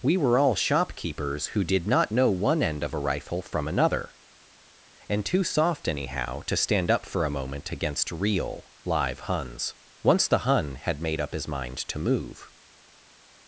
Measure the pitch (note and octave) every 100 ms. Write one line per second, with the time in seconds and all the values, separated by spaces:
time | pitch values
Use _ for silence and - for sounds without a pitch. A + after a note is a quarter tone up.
0 | B2+ F3+ C3+ B2 C#3+ G#2+ - D3+ F3+ -
1 | E2+ D2 C#2+ C#2+ - G#2+ F2 F#2 F2 C#3+
2 | E3 A2+ B2+ F#2 G#2+ E3 F#2+ D2+ C#2+ D2+
3 | C#2 C#2+ - F2+ - E2+ D2 F#2 D#3 C#2
4 | - - - - - - - - - -
5 | - G#2 G#2 F#3+ F#3 - E3 E3 - D2
6 | C2+ C2+ A#1+ C2+ - F#2+ - G#2 F2 A#2
7 | - F#2 D#2 C#2+ C2 C#2+ - C#2+ D#2 D2
8 | - E2 G#2 G2 A#1+ G1+ - - F2+ D#2+
9 | C2+ C2 - F2 C2 A1+ - - - -
10 | A#2 F#3 - G#2+ B2 C3 D2+ C2 - D2
11 | E2 D2+ D2 D#2+ D2+ C#2 B1+ C2 - D2
12 | F2+ B2 B1 - - - - - - -
13 | - - - -